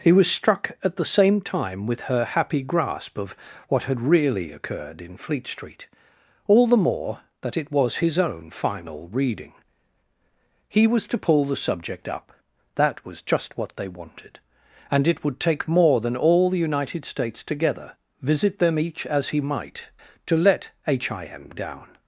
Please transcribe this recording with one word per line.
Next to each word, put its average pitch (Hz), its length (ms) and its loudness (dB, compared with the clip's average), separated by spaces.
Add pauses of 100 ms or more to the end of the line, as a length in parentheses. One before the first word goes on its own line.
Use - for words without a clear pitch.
He 170 100 6
was 185 180 8
struck - 540 0
at 180 120 -2
the 165 100 -2
same 202 360 4
time 101 460 -4
with 120 160 -2
her 123 220 0
happy 147 380 0
grasp 131 580 -4
of 101 160 -8 (320)
what 131 160 0
had 127 160 -2
really 123 540 2
occurred 80 480 -10
in 85 160 -14
Fleet 139 280 -6
Street - 420 -12 (600)
all 233 180 8
the 233 120 4
more 110 440 0 (200)
that 123 160 -4
it 151 140 -6
was 139 260 0
his 160 200 0
own 90 320 -4
final 85 600 -6
reading. 113 440 -4 (1120)
He 220 200 4
was 226 220 0
to 233 80 -2
pull 151 280 2
the 139 120 -2
subject 90 520 -6
up - 240 -10 (420)
that 151 300 0
was 92 160 -12
just - 360 -2
what 110 180 -6
they 98 140 -6
wanted; - 500 -16 (500)
and 143 160 2
it 165 200 0
would 139 140 -2
take 156 280 -2
more 160 320 4
than 120 160 -2
all 170 340 4
the 180 160 0
United 143 380 -4
States - 400 -6
together, 147 540 -4 (240)
visit 156 380 0
them 165 200 4
each 165 260 -4
as 147 240 0
he 151 120 0
might, 139 480 -6 (360)
to 165 120 2
let 170 340 2 (140)
HIM 90 640 -4
down. 76 400 -10 (180)